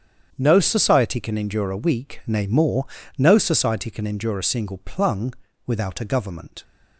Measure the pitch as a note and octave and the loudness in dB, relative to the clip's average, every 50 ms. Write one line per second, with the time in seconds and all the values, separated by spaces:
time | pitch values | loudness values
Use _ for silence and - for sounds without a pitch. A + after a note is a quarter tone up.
0 | _ _ _ _ _ _ _ - C3 C#3+ E3 G3 - - - G#3+ - - F3 C#3 | _ _ _ _ _ _ _ 0 4 6 6 6 6 4 4 2 4 4 4 4
1 | A#2 - - A#2+ - - G#2+ G#2+ G#2 G#2 G#2 G#2+ G2+ F#2+ G2 G2+ C3 E3+ C3+ A2+ | 4 2 -2 -6 -4 -4 -4 -4 -4 -2 -2 -2 -2 -2 -4 -2 0 -2 -2 -2
2 | C#3 _ - - - A#2 G#2+ G#2+ G2+ F#2+ G#2+ C#3 E3 C3+ F#2 B2+ C3+ - - - | -4 _ -16 -12 -4 -2 -2 -2 0 0 2 2 2 2 0 -2 -4 -6 -12 -18
3 | - - - - C3 D#3 G3+ - - - D#3+ - - A#2+ A2+ G2+ - A#2 - - | -20 -14 -4 2 4 6 6 6 4 4 2 2 2 0 -2 -2 -6 -8 -6 -6
4 | G#2+ G#2+ G#2 G2+ G#2 A2+ G#2 F#2+ F#2 - - B2 G#2+ F#2+ G2 F#2+ _ - - - | -6 -4 -4 -4 -4 -4 -4 0 -2 0 0 0 -4 -4 -8 -10 _ -8 -2 0
5 | G3+ F3 A2 F#2+ A2 C3 - - - _ _ _ _ - A#2 G#2 G#2 F#2+ - - | 0 0 0 -2 -4 -6 -6 -10 -20 _ _ _ _ -4 -4 -2 -4 -6 -6 -8
6 | A#2+ G2+ C3+ B2+ G2 G2+ F2 E2 - - _ - - _ _ _ _ _ _ | -6 -2 -2 -2 -2 -4 -10 -10 -12 -14 _ -20 -20 _ _ _ _ _ _